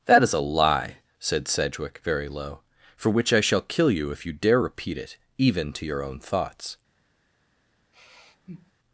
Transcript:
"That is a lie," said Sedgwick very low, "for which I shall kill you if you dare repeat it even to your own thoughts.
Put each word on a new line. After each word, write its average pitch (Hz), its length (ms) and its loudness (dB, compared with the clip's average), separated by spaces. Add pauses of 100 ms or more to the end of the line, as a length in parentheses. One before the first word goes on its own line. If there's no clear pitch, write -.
"That - 160 8
is 110 100 2
a 82 60 0
lie," 73 580 2 (220)
said 76 280 -4
Sedgwick 73 560 -4
very 73 240 -2
low, 71 340 -12 (360)
"for - 140 2
which 117 200 2
I 110 100 4
shall 104 200 0
kill 160 300 0
you 76 180 -2
if 71 160 -10
you 85 80 -6
dare 107 260 4
repeat 82 400 -4
it 57 200 -14 (200)
even 90 360 0
to - 120 -8
your 71 160 -4
own 67 200 -10
thoughts. - 560 -6 (2250)